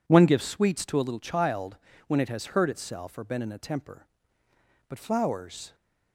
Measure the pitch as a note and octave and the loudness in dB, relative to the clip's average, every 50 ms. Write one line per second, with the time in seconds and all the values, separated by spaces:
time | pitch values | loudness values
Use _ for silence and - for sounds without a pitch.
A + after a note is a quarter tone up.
0 | _ - D#3+ E3+ F3 D3+ D3+ A#2+ - - - - G3+ G3+ F3 - - - - C#3+ | _ 8 10 10 10 10 6 2 0 -6 -4 -2 0 0 0 -4 -6 -2 -2 -2
1 | C3 B2+ A#2+ A2 - - - E3+ E3+ D3+ A2+ G2+ F#2+ F#2+ - _ _ - - - | -2 -2 -6 -10 -10 -6 -4 -2 -2 -2 -2 -4 -8 -10 -12 _ _ -20 -20 -20
2 | _ _ D3+ C#3 C3 A#2 A#2 A2 - - - G3 F3+ D3 A#2 - - - - F2 | _ _ 0 0 0 -2 -4 -10 -10 -2 0 0 0 0 -2 -8 -10 -12 -10 -12
3 | F2+ F2+ - - A2+ G#2 B2 B2 A#2+ A2 G#2 G2+ - - D#3 C#3 _ - F#2+ - | -12 -12 -14 -14 -10 -8 -8 -6 -6 -8 -10 -12 -8 -8 -8 -8 _ -12 -20 -20
4 | - _ _ _ _ _ _ _ _ _ _ _ _ _ _ _ _ _ C3+ - | -20 _ _ _ _ _ _ _ _ _ _ _ _ _ _ _ _ _ -16 -16
5 | - - A3 A#3 A#3 D#3+ A2 F#2 F2+ E2+ - - - - _ _ _ _ _ _ | -4 -2 -2 0 0 -2 -2 -4 -8 -14 -16 -16 -16 -18 _ _ _ _ _ _
6 | _ _ | _ _